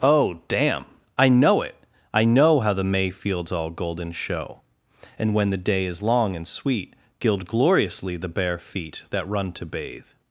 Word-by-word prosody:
Oh, 140 Hz, -, +4 dB
damn! -, -, +1 dB, 0.3 s
I 130 Hz, 0 st, +7 dB
know 125 Hz, 0 st, +6 dB
it! -, -, -8 dB, 0.4 s
I 110 Hz, +1 st, +4 dB
know 145 Hz, +6 st, +6 dB
How 105 Hz, -4 st, +1 dB
the 95 Hz, 0 st, -2 dB
May 95 Hz, -1 st, +1 dB
fields 95 Hz, -3 st, -4 dB
all 80 Hz, -3 st, -2 dB
golden 85 Hz, 0 st, -6 dB
show, 85 Hz, -, -6 dB, 0.6 s
And 110 Hz, -1 st, 0 dB
when 105 Hz, -2 st, +2 dB
the 95 Hz, -, -1 dB
day 95 Hz, 0 st, 0 dB
is 90 Hz, 0 st, -6 dB
long 115 Hz, -3 st, +2 dB
and 85 Hz, 0 st, -8 dB
sweet, 125 Hz, -5 st, -3 dB, 0.2 s
Gild 100 Hz, -4 st, 0 dB
gloriously 105 Hz, -, +1 dB
the 90 Hz, +2 st, -6 dB
bare 90 Hz, 0 st, -2 dB
feet 85 Hz, -2 st, -9 dB
That -, -, -3 dB
run 100 Hz, -2 st, -3 dB
to 85 Hz, -, -8 dB
bathe 80 Hz, -, -9 dB
95 Hz, 180 wpm, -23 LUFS, 90-110 Hz, 0.6 s, I